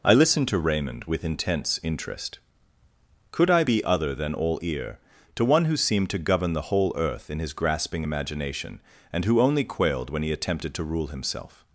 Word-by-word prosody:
I 100 Hz, -, +8 dB
listened 155 Hz, -1 st, +6 dB
to 105 Hz, -, +1 dB
Raymond 75 Hz, -7 st, -1 dB
with 80 Hz, +1 st, -3 dB
intense 80 Hz, -2 st, -1 dB
interest. 80 Hz, -3 st, -5 dB, 0.9 s
Could 175 Hz, +2 st, +4 dB
I 170 Hz, -1 st, +7 dB
be 120 Hz, -8 st, +2 dB
other 80 Hz, -6 st, +1 dB
than 75 Hz, +1 st, -4 dB
all 80 Hz, +1 st, -1 dB
ear, 80 Hz, -4 st, -5 dB, 0.4 s
to 115 Hz, -, +2 dB
one 155 Hz, +6 st, +5 dB
who 160 Hz, 0 st, +2 dB
seemed 100 Hz, -9 st, +2 dB
to 100 Hz, -, -1 dB
govern 90 Hz, +1 st, +1 dB
the 80 Hz, +4 st, -4 dB
whole 100 Hz, -1 st, +2 dB
earth 80 Hz, -2 st, -3 dB
in 75 Hz, +2 st, -5 dB
his 75 Hz, -4 st, -5 dB
grasping 80 Hz, 0 st, -1 dB
imagination, 75 Hz, -2 st, -5 dB, 0.3 s
and 85 Hz, -, -1 dB
who 115 Hz, +2 st, +4 dB
only 140 Hz, +3 st, +4 dB
quailed 65 Hz, -, -1 dB
when 75 Hz, +1 st, -3 dB
he 80 Hz, 0 st, -2 dB
attempted 75 Hz, -, -3 dB
to -, -, -4 dB
rule 80 Hz, -1 st, -3 dB
himself. 70 Hz, -3 st, -6 dB
80 Hz, 190 wpm, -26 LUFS, 75-110 Hz, 0.9 s, I